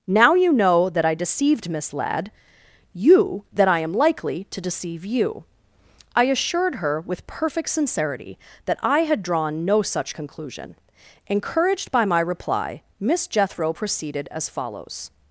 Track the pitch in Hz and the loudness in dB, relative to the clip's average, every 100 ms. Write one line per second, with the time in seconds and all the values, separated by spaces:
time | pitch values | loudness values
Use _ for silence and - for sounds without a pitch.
0 | - 202 240 359 359 262 190 175 185 165 | 2 6 6 6 4 4 6 4 4 2
1 | 160 160 175 - 285 269 170 156 - 143 | 0 0 -4 0 2 2 0 -6 -6 -6
2 | 120 - 190 _ _ _ _ _ _ 175 | -2 -4 -6 _ _ _ _ _ _ 0
3 | 226 359 - 208 _ - 190 165 160 196 | 6 6 6 -4 _ 2 4 4 0 2
4 | 311 320 156 143 202 - 175 - 175 165 | 2 2 -4 -6 -8 -8 -8 -6 -8 -10
5 | 190 247 180 - - _ _ _ _ _ | -4 0 0 -2 -16 _ _ _ _ _
6 | - - 254 269 - 339 370 240 160 151 | -4 0 2 0 -2 -2 -2 -2 -2 -2
7 | 170 180 - - 311 330 - - 277 - | -4 -8 -8 -4 -2 -2 -4 -2 -2 -2
8 | 151 131 - - - - - - 226 294 | -4 -6 -12 -16 -20 -10 -6 -2 0 0
9 | 320 277 180 165 156 156 170 208 202 165 | 2 -2 0 -2 0 -2 2 2 2 -4
10 | - - 147 - 151 - 69 - _ _ | -6 -8 -10 -10 -12 -12 -16 -18 _ _
11 | - _ _ 202 - 330 359 381 - 254 | -20 _ _ -2 0 0 2 0 0 0
12 | 202 170 170 180 - 110 73 92 _ _ | 2 2 0 -4 -2 -2 -4 -10 _ _
13 | 202 349 - 214 196 - 160 160 202 - | -2 -2 0 0 0 0 -4 -2 -6 -6
14 | 151 143 143 160 - - 123 101 - - | -6 -6 -8 -8 -8 -6 -8 -8 -12 -14
15 | - _ _ | -16 _ _